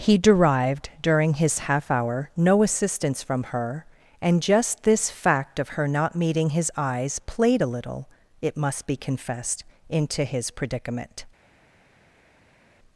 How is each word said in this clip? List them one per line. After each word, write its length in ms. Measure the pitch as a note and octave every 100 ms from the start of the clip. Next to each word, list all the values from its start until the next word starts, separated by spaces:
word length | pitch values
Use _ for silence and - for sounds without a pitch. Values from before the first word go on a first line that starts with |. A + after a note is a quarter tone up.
He 160 | - G#3
derived 720 | G#3 F#3+ E3+ C3 B2+ C#3 - -
during 320 | E3 D#3 D#3
his 240 | D3 D#3+ - -
half 220 | C#3+ -
hour 400 | B2+ A#2 B2 C#3
no 280 | - E3+ G3+
assistance 580 | G#3+ - G3 - F#3 -
from 220 | - C3
her, 420 | A#2+ A#2+ A#2 D3 - _ _ _
and 220 | F3 F3
just 400 | F3 G#3 A#3+ -
this 300 | A3 A3 -
fact 480 | - F3+ C#3+ C#3 -
of 100 | C#3+
her 180 | - C#3+
not 280 | D3 D#3
meeting 340 | F3 E3 D#3+ D#3+
his 220 | D#3+ D#3+
eyes 440 | - C#3 B2 C3+ -
played 420 | - - A#3 B3
a 60 | C3+
little, 420 | A#2+ B2+ B2+ C3+ _ _ _
it 160 | D#3 D3+
must 300 | C#3+ - -
be 100 | C3+
confessed, 680 | - C3 - B2 A#2+ - - _ -
into 340 | D#3+ D3 -
his 280 | C#3+ B2+ -
predicament. 720 | - - B2+ - A#2+ - - - _ _ _ _ _ _ _ _ _ _ _ _ _ _ _ _